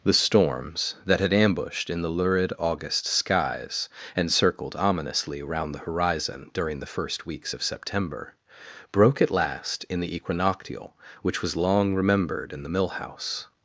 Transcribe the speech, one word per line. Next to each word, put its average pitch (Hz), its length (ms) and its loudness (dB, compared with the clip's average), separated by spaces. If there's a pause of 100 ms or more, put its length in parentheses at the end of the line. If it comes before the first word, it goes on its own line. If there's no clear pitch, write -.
The 101 100 4
storms, 76 800 2 (100)
that 92 140 4
had 95 120 2
ambushed 98 600 2
in 85 100 -2
the 82 80 -2
lurid 92 480 2
August 82 480 -2
skies - 840 0 (280)
and 85 180 0
circled 69 420 2
ominously 76 680 -2
round 76 320 -4
the 71 40 -10
horizon 82 760 -2
during 78 260 -4
the 67 80 -10
first - 400 -8
weeks 73 280 -8
of - 120 -8
September, - 720 -6 (560)
broke 113 320 8
at - 80 4
last 78 580 -2
in 90 100 -2
the 85 160 -2
equinoctial 87 800 -2 (280)
which 90 180 0
was 87 160 -4
long 98 380 4
remembered 95 580 0
in 71 100 -8
the 71 60 -8
mill 90 200 0
house. - 580 -10 (180)